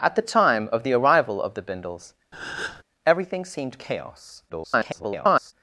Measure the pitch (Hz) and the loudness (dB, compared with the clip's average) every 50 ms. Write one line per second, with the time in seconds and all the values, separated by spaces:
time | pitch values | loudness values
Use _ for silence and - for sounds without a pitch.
0 | - 170 - 220 220 - - 226 202 151 117 107 107 - - 117 120 135 123 120 | 0 2 0 0 -2 2 2 4 4 4 4 2 0 -2 -4 -2 0 0 2 4
1 | 127 139 160 165 131 110 101 98 - 101 101 104 92 - 92 92 87 90 87 90 | 6 6 6 4 4 0 -4 -4 -4 -4 -6 -8 -8 -8 -10 -8 -8 -10 -12 -12
2 | - - _ _ _ _ - - - - - - - - - - _ _ _ _ | -16 -20 _ _ _ _ -18 -16 -14 -12 -10 -10 -10 -10 -12 -16 _ _ _ _
3 | _ 160 170 185 185 185 190 185 180 180 - 156 139 127 - - - - 131 85 | _ 2 2 2 0 -6 -6 -8 -8 -8 -8 -8 -8 -8 -8 -12 -8 -8 -6 -6
4 | - - - - - - - - _ _ - 80 80 - - 117 107 - - - | -6 -12 -16 -18 -20 -20 -20 -20 _ _ -10 -10 -4 0 0 0 0 0 -8 -8
5 | - 107 101 - - 196 180 139 - - _ _ | -6 -6 -6 0 2 2 2 2 0 -4 _ _